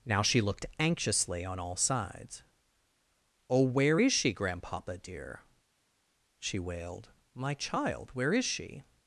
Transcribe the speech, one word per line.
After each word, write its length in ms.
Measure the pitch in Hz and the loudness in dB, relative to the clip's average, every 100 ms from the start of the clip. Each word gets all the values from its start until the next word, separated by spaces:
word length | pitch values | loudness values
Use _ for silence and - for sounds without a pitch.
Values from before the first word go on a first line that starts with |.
Now 160 | - 101 | 2 2
she 200 | 107 123 | 4 4
looked 240 | 101 98 - - | 2 -4 -10 -2
anxiously 640 | 156 170 - - - 87 | 0 0 0 0 0 -4
on 140 | 92 92 | -4 -6
all 160 | 87 | -6
sides. 680 | 92 - 131 98 - - - _ _ _ _ _ _ _ _ _ _ _ | -2 0 0 -2 -10 -14 -18 _ _ _ _ _ _ _ _ _ _ _
"Oh, 100 | 127 | 4
where 400 | 131 123 143 160 | 6 6 4 6
is 140 | 262 | 4
she, 200 | - 135 | 4 2
Grandpapa 640 | 98 95 90 - 90 - 92 | 2 -2 -2 -6 -8 -6 -10
dear?" 440 | - 87 65 - - _ _ _ _ _ _ _ _ _ | -10 -10 -10 -14 -18 _ _ _ _ _ _ _ _ _
she 180 | - 101 | -6 -4
wailed, 520 | 87 87 87 90 - _ _ | -4 -6 -8 -12 -14 _ _
"my 220 | 123 135 | -8 -6
child; 560 | 143 - 254 277 67 - | -4 -4 -2 -2 -4 -8
where 200 | 123 131 | -2 2
is 120 | 233 | 2
she?" 380 | 254 - 87 143 - _ | 0 -4 -8 -14 -18 _